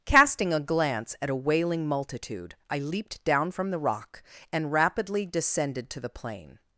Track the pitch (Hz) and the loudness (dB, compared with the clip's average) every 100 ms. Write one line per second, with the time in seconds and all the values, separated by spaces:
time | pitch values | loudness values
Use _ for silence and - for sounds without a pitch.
0 | - 285 285 - 190 156 143 160 151 117 | 8 6 6 2 0 0 2 2 2 0
1 | 113 - 139 135 139 156 170 165 156 143 | -4 -6 -4 -2 2 2 2 0 0 -2
2 | 139 120 - 101 87 - _ 143 143 190 | -2 -10 -8 -10 -10 -16 _ -6 -4 -6
3 | - - - 143 165 185 190 175 143 107 | -8 -6 2 2 2 -2 -4 0 -2 -2
4 | - - - - - 160 151 156 165 - | -8 -20 -20 -20 -6 -4 0 2 2 0
5 | 190 202 190 165 - - 143 127 - 139 | -2 -4 -2 -2 0 0 0 -4 -8 -10
6 | 120 - 120 101 73 - _ | -10 -8 -10 -10 -14 -20 _